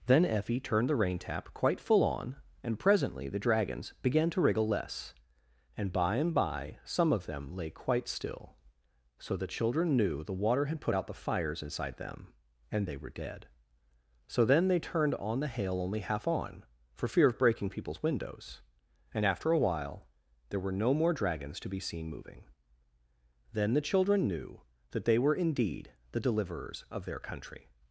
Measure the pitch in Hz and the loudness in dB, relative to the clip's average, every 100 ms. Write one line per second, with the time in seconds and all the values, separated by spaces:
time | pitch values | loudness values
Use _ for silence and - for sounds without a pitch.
0 | - 139 175 107 - 120 - 110 127 135 | 6 6 6 2 0 -2 0 0 2 2
1 | 92 90 - 80 - - 131 - - 214 | 2 0 -4 -6 -8 0 0 0 2 4
2 | 98 60 78 135 - - 113 110 190 202 | 4 0 -6 -10 -18 -8 -4 0 4 4
3 | 131 65 69 101 117 110 101 60 - - | 2 -2 -4 -2 2 2 0 -4 -8 -2
4 | 123 151 165 185 139 104 110 101 - - | 2 2 2 4 4 4 2 0 -2 -10
5 | - - _ _ _ _ _ - 101 92 | -12 -18 _ _ _ _ _ -4 0 2
6 | 87 110 170 147 87 73 71 - - - | 2 2 2 2 0 -2 -6 -12 -6 0
7 | 165 107 - 73 69 90 80 - - 123 | 2 2 0 -6 -6 -6 -6 -6 -2 -2
8 | - - - - - - - _ _ _ | -2 -8 -6 -8 -14 -20 -20 _ _ _
9 | _ _ - 92 90 - 113 139 175 131 | _ _ -6 -4 -4 -2 0 2 2 4
10 | 98 73 78 95 107 127 143 160 - 98 | 4 0 -4 -2 2 2 0 -2 0 0
11 | - 90 - 107 80 - 76 - 71 64 | -2 -8 -2 0 -2 -4 -8 -6 -6 -6
12 | 50 - 95 _ _ _ _ 107 98 69 | -10 -10 -16 _ _ _ _ -2 -2 -4
13 | 71 - 76 - - _ _ _ _ _ | -8 -8 -8 -8 -16 _ _ _ _ _
14 | _ _ _ - 113 147 185 175 - 165 | _ _ _ 0 4 4 4 2 0 0
15 | 151 135 104 120 143 - 95 92 92 107 | 0 0 -2 -2 -2 -2 -2 0 0 -2
16 | - 107 - 147 57 - - _ _ - | -2 -2 0 -2 -4 -10 -20 _ _ -6
17 | 117 - 143 120 127 113 98 - 104 - | 0 6 6 6 4 4 -2 -4 -8 -2
18 | 160 139 - - - - _ _ _ _ | -2 -2 -4 -10 -16 -18 _ _ _ _
19 | _ 113 104 92 160 165 107 80 73 - | _ 0 2 2 0 2 2 0 -4 -10
20 | - _ _ _ _ 101 95 95 113 151 | -18 _ _ _ _ -4 -2 0 2 2
21 | 165 156 95 78 71 76 - 95 - 82 | 0 0 -2 -2 -6 -8 -6 -6 -6 -6
22 | 80 67 - - - _ _ _ _ _ | -6 -8 -12 -18 -20 _ _ _ _ _
23 | _ _ _ _ _ 110 104 135 147 190 | _ _ _ _ _ 0 2 2 2 2
24 | 185 202 123 82 60 - _ _ _ 113 | 4 2 2 -2 -6 -14 _ _ _ -2
25 | - 117 139 151 170 135 104 58 50 _ | 2 4 4 2 0 0 0 -2 -10 _
26 | _ 120 123 107 90 80 64 - - 107 | _ -2 0 0 -2 -6 -8 -12 -10 -8
27 | 92 - - - - - - _ _ | -6 -8 -8 -10 -10 -16 -20 _ _